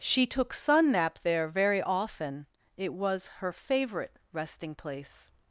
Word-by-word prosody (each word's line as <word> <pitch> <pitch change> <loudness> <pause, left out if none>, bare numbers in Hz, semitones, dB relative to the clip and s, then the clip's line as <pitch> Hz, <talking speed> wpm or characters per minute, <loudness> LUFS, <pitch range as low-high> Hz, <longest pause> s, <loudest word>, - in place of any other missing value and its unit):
She 255 0 +6
took 255 +1 -1
sun 305 0 +5
nap 165 -7 +2
there 165 -2 +1
very 195 +4 +3
often. 160 -8 -3 0.3
It 190 0 -4
was 190 0 -2
her 185 -1 -3
favorite 265 0 -2 0.2
resting 155 0 -7
place. 140 -2 -11
185 Hz, 140 wpm, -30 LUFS, 160-220 Hz, 0.3 s, She